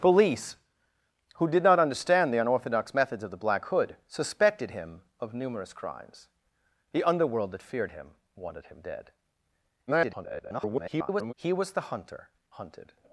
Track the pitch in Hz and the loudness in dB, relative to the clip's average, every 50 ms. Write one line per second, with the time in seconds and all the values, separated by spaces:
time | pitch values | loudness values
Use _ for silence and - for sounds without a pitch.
0 | - 185 180 196 220 185 123 - - - - _ _ _ _ _ _ _ _ _ | 6 8 8 8 6 6 2 -2 -6 -12 -14 _ _ _ _ _ _ _ _ _
1 | _ _ _ _ _ _ - - 170 160 156 180 170 196 185 170 160 143 127 - | _ _ _ _ _ _ -2 -2 0 2 2 6 8 8 8 8 6 2 2 -4
2 | - - 180 185 175 139 120 117 113 120 127 120 - 127 117 110 107 - - 139 | 2 4 4 4 4 4 2 2 2 2 2 0 0 0 0 0 -2 0 0 0
3 | 135 - 127 101 107 98 92 90 107 107 101 95 - - 185 175 127 - - _ | 2 2 -2 -8 -8 -10 -10 -4 0 0 0 0 -2 0 0 0 0 0 -4 _
4 | _ _ - - 147 - - _ 208 208 208 - 123 98 - 98 82 82 82 85 | _ _ -6 -6 -6 -6 0 _ 4 4 4 0 -8 -8 -8 -10 -10 -10 -14 -18
5 | _ _ _ _ 120 110 113 123 131 131 120 104 92 - - - - 87 67 60 | _ _ _ _ -10 -10 -8 -8 -8 -6 -6 -8 -10 -10 -12 -10 -10 -10 -10 -12
6 | - - - - - _ _ _ _ _ _ _ _ _ _ _ _ _ - 156 | -16 -20 -20 -20 -20 _ _ _ _ _ _ _ _ _ _ _ _ _ -4 0
7 | 175 170 170 175 165 135 117 113 104 95 92 - - - - 123 104 87 90 80 | 2 2 2 2 2 0 0 -2 -2 -4 -6 -14 -12 -8 -4 -4 -4 -6 -6 -14
8 | 69 73 - _ _ _ _ - 90 85 80 78 - - 76 78 - 90 73 - | -16 -18 -20 _ _ _ _ -12 -12 -10 -10 -12 -16 -16 -20 -14 -12 -10 -10 -10
9 | - - _ _ _ _ _ _ _ _ _ _ _ _ _ _ _ - 143 165 | -12 -18 _ _ _ _ _ _ _ _ _ _ _ _ _ _ _ -2 0 2
10 | 165 - - - 85 - - - - - - 123 - 208 - 135 165 - - 156 | 2 0 -2 -8 -12 -10 -12 -12 -10 -8 -8 -6 -4 -2 -4 -4 -4 -4 -4 -4
11 | - - 196 202 214 226 - _ - 170 185 185 196 185 - 190 - - 131 107 | -4 -2 -4 -4 -4 -4 -10 _ -2 -2 0 0 -2 -4 -4 -6 -6 -4 -8 -8
12 | 85 - - - - _ _ _ _ _ - - 101 80 - - - - _ _ | -8 -12 -16 -16 -16 _ _ _ _ _ -14 -14 -14 -14 -14 -20 -20 -20 _ _
13 | _ _ | _ _